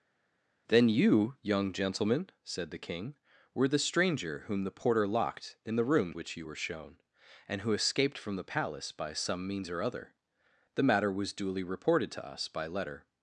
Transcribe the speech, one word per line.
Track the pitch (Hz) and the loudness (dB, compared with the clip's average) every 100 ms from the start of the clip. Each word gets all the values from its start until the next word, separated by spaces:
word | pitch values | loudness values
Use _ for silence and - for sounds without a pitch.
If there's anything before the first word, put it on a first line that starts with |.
| _ _ _ _ _ _ - | _ _ _ _ _ _ 4
"Then | 117 120 | 6 6
you, | 110 214 120 107 - | 6 6 6 4 -2
young | 98 98 98 | 0 0 0
gentleman," | 92 98 95 104 135 190 _ | 0 -2 0 0 0 -2 _
said | - - 82 | -10 -8 -8
the | 82 | -10
King, | - 85 117 - _ _ _ | -8 -8 -8 -12 _ _ _
"were | - 131 | 0 2
the | 147 | 2
stranger | - 170 185 143 82 73 - | 0 2 2 0 -4 -8 -4
whom | 98 | -2
the | 98 | -2
porter | - 123 113 101 | -2 2 2 2
locked | 113 78 - - - | 0 -2 -4 -16 -14
in | - 117 | -4 -2
the | |
room | 120 151 90 | 4 2 2
which | 80 80 | -6 -10
you | - | -10
were | 78 | -10
shown, | 73 - 80 71 - _ _ - - - | -8 -8 -8 -12 -18 _ _ -20 -20 -8
and | 101 | -4
who | 113 | 0
escaped | 104 - - 139 - | 0 0 2 0 0
from | 107 95 | -6 -6
the | |
Palace | - 156 123 71 - | -4 -4 -4 -6 -10
by | - 78 | -6 -6
some | 80 - 92 92 | -4 -4 -4 -4
means | 98 90 | -6 -4
or | 85 | -4
other? | 110 - - _ _ _ _ _ _ | -4 -4 -14 _ _ _ _ _ _
The | - | 2
matter | 135 104 101 | 4 4 4
was | 95 98 | 0 -4
duly | - 98 95 | -4 -4 -2
reported | 90 92 - 165 101 | -4 0 2 2 2
to | - | -6
us | - 67 - | -10 -10 -8
by | 80 80 | -6 -4
letter." | 95 82 73 _ _ | -4 -6 -8 _ _